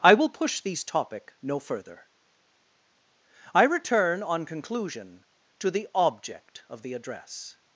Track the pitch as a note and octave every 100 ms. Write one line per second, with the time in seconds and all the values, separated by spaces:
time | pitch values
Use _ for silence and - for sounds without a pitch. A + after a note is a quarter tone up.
0 | F3 G#3+ D4+ - D#4+ - G3 D#3+ - D#3+
1 | B2+ G#2+ - _ C3+ C#3+ - A#2 F#2 E2
2 | - _ _ _ _ _ _ _ _ _
3 | _ _ _ - - F3 C4 E4+ - A#3
4 | F3+ F3+ F#3 E3+ D#3 D#3+ - A#3 F#3+ A#2
5 | F#2+ F2+ _ _ _ _ F#3+ F#3 G#3+ G3
6 | E3+ G#2+ - F2 _ - _ A#2+ B2+ B2
7 | B2 A2+ - - - - _